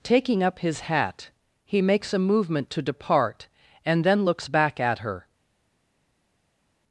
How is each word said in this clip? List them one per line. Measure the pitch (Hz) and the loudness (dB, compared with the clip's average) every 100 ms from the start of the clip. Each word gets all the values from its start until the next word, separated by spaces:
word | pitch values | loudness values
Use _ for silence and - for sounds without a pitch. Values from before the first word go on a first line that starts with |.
Taking | - 247 254 202 | 4 2 4 2
up | 185 - | 0 0
his | 170 147 | -4 -4
hat, | - 156 98 - - _ _ _ | -2 0 0 -6 -20 _ _ _
he | _ 202 | _ 0
makes | 190 202 - | 2 0 0
a | 196 | -2
movement | 190 214 175 156 127 | 2 0 0 -4 -4
to | - | -6
depart, | 139 - - 156 113 - - _ _ _ | -6 -8 0 2 2 -6 -20 _ _ _
and | 151 165 | -2 0
then | 165 208 | 2 2
looks | 190 170 | 0 -2
back | - 151 151 - | -2 0 0 0
at | 120 110 | -2 -2
her. | 107 92 _ _ _ _ _ _ _ _ _ _ _ _ _ _ _ _ _ | -6 -8 _ _ _ _ _ _ _ _ _ _ _ _ _ _ _ _ _